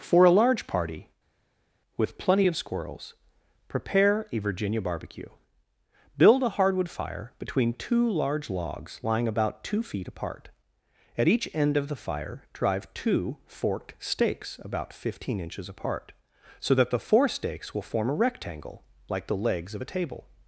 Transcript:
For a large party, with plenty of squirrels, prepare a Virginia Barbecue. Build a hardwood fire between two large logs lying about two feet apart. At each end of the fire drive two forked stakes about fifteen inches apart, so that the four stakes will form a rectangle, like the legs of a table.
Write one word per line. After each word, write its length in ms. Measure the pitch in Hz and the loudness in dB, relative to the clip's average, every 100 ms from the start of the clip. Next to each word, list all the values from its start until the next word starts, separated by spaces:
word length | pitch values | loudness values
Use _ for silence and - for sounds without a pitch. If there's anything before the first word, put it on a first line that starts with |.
For 220 | - 170 | 4 8
a 80 | 180 | 8
large 340 | 185 247 262 | 8 4 0
party, 440 | - 92 82 78 - _ _ _ _ _ _ _ _ - | -2 -2 -2 -6 -14 _ _ _ _ _ _ _ _ -2
with 200 | 110 - | -2 0
plenty 280 | - 196 | 2 4
of 100 | 190 | 4
squirrels, 600 | 165 - 92 80 73 - _ _ _ _ _ _ | 0 -6 -6 -6 -10 -16 _ _ _ _ _ _
prepare 600 | - - 196 202 208 214 | -8 0 2 4 2 -2
a 60 | 113 | -2
Virginia 440 | 101 92 104 110 | -2 -2 -2 -2
Barbecue. 480 | 92 82 - - - - _ _ _ _ _ _ _ 139 | -2 -4 -8 -12 -14 -16 _ _ _ _ _ _ _ 6
Build 240 | 175 262 | 8 8
a 120 | 247 | 2
hardwood 340 | - 190 185 175 | 2 2 2 -2
fire 440 | - 82 85 120 _ | -4 -6 -6 -10 _
between 340 | - - 117 | -2 2 2
two 360 | 117 - 233 240 | 0 -2 0 2
large 400 | 175 139 151 - | 0 -2 -2 -2
logs 480 | 90 80 - 78 - | -4 -4 -6 -10 -6
lying 240 | 113 110 120 | 0 2 2
about 360 | 107 110 - | 2 0 -2
two 200 | - 208 | -4 -4
feet 240 | 226 98 90 | -2 -6 -8
apart. 420 | - 98 - - _ _ _ _ _ _ - | -8 -8 -8 -16 _ _ _ _ _ _ 0
At 100 | 131 | 2
each 220 | 233 - | 2 -2
end 220 | 156 147 147 | 0 2 2
of 120 | 143 | -2
the 60 | |
fire 500 | 143 - 76 76 131 _ | -8 -6 -6 -6 -10 _
drive 400 | - 110 95 - | -2 0 0 -6
two 460 | - 233 151 92 147 _ | -4 0 0 0 -8 _
forked 480 | - 107 98 - - | -4 -2 -2 -8 -16
stakes 600 | - - 240 - - - | -10 -2 -2 -2 -10 -14
about 300 | 104 92 - | -8 -6 -8
fifteen 480 | - 117 - - 104 | -6 -8 -6 -4 -4
inches 260 | 82 - 95 | -4 -8 -12
apart, 460 | - 139 95 - - _ _ - - | -8 -6 -6 -8 -20 _ _ -20 -14
so 160 | - | 2
that 160 | 127 120 | 2 4
the 100 | 120 | 0
four 260 | - 220 277 | 4 4 4
stakes 460 | - 90 80 - | -2 -6 -6 -8
will 160 | 107 - | -8 -4
form 220 | 113 113 | -2 -2
a 40 | |
rectangle, 680 | 151 247 - - 78 - - _ _ - | 0 -2 -4 -10 -10 -12 -14 _ _ -6
like 180 | 95 - | -6 -2
the 160 | 98 | -2
legs 300 | 113 90 87 | 0 -2 -4
of 100 | 101 | -8
a 100 | 123 | -6
table. 380 | 185 160 - - - | -6 -6 -8 -16 -20